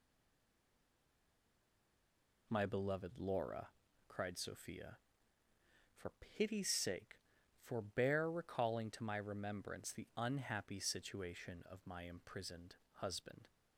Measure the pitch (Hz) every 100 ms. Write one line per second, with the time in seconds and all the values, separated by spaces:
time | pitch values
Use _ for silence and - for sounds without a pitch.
0 | _ _ _ _ _ _ _ _ _ _
1 | _ _ _ _ _ _ _ _ _ _
2 | _ _ _ _ - 110 101 98 98 95
3 | 92 - 92 95 67 53 - _ _ _
4 | _ - 92 87 - 98 - 87 - -
5 | _ _ _ _ _ _ _ - _ -
6 | - _ - - 214 214 - - - 90
7 | - - _ - _ _ - 120 104 127
8 | 127 151 160 165 - - 117 113 110 -
9 | 110 104 104 104 104 104 92 90 95 -
10 | - - 120 139 123 107 - 98 - -
11 | - 101 90 87 - 87 90 92 - 87
12 | 87 87 - 101 90 87 87 - _ -
13 | 101 87 - 107 113 _ _